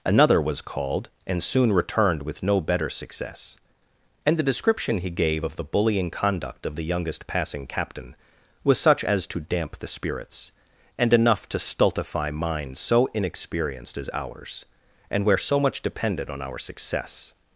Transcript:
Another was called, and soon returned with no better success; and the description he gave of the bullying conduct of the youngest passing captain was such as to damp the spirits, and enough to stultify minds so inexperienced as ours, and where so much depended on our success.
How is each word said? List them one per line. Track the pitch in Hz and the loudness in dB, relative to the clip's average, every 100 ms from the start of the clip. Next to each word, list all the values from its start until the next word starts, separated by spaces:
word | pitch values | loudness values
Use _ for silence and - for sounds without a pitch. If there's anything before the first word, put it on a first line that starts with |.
Another | - 107 143 90 | 4 6 6 6
was | 73 71 | 4 -2
called, | - - 69 78 - _ - | -6 -6 -2 -2 -4 _ -4
and | 90 | -2
soon | - 135 123 | 2 2 4
returned | 95 - - 101 80 | 4 2 2 2 2
with | 76 - | -4 -4
no | 95 101 | 0 0
better | 78 90 76 | 2 0 0
success; | - - - - - - - _ _ _ _ _ _ | -4 -8 -8 -8 -8 -14 -16 _ _ _ _ _ _
and | - | 0
the | 160 135 | 2 2
description | 123 - 220 - 104 | 2 2 0 0 0
he | 90 | 0
gave | 85 82 78 | 0 0 2
of | 78 - | -2 -6
the | 78 | -2
bullying | 101 110 101 90 | 2 2 2 -2
conduct | - 101 92 64 - | 0 0 0 -6 -6
of | 80 76 | -8 -4
the | |
youngest | 80 87 82 - - | -2 -2 -2 -6 -4
passing | 92 85 73 67 | -2 -2 -4 -6
captain | - 82 - 64 - _ _ _ _ | -4 -4 -8 -14 -18 _ _ _ _
was | 139 127 | 2 4
such | 160 143 | 4 4
as | - 101 | 2 0
to | - - | 0 -6
damp | 78 87 80 - | -2 -4 -4 -6
the | 80 | -8
spirits, | - 80 67 - - - _ _ _ _ - | -4 -4 -4 -6 -10 -10 _ _ _ _ -2
and | 120 | 4
enough | 113 117 107 - | 6 6 4 0
to | 92 | -4
stultify | - - 101 - 85 82 76 | -4 2 2 2 -4 -4 -2
minds | 76 82 78 69 67 | -2 -2 -2 -6 -6
so | - 120 127 | 2 4 4
inexperienced | 110 95 - - 82 78 65 58 - | 0 -2 -4 -6 -4 -4 -4 -8 -6
as | 69 | -6
ours, | 69 67 58 - - - _ _ _ _ | -6 -8 -12 -14 -16 -16 _ _ _ _
and | 104 | 0
where | 101 95 | 2 2
so | - 143 | 2 2
much | 139 - | 2 0
depended | 101 - 113 80 73 | -6 -2 -2 -2 -4
on | 69 | -6
our | 67 60 | -8 -8
success. | - - - 76 62 - - _ _ | -10 -6 -4 -4 -4 -10 -12 _ _